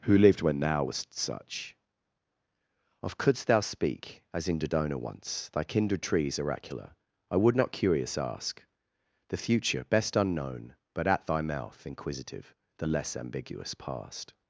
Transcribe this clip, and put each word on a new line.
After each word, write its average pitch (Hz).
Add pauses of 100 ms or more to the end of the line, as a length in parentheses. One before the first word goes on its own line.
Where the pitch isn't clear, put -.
Who 101
lived 98
when 76
thou 76
wast -
such? - (1300)
Of -
couldst -
thou 113
speak, - (100)
As 85
in 85
Dodona 76
once 55
thy -
kindred 104
trees 73
Oracular, 67 (360)
I 90
would 117
not 131
curious 78
ask - (640)
The 95
future, 113
best 110
unknown, 67 (180)
but 82
at 95
thy 78
mouth 71
Inquisitive, 67 (240)
the 80
less 78
ambiguous 62
past." - (160)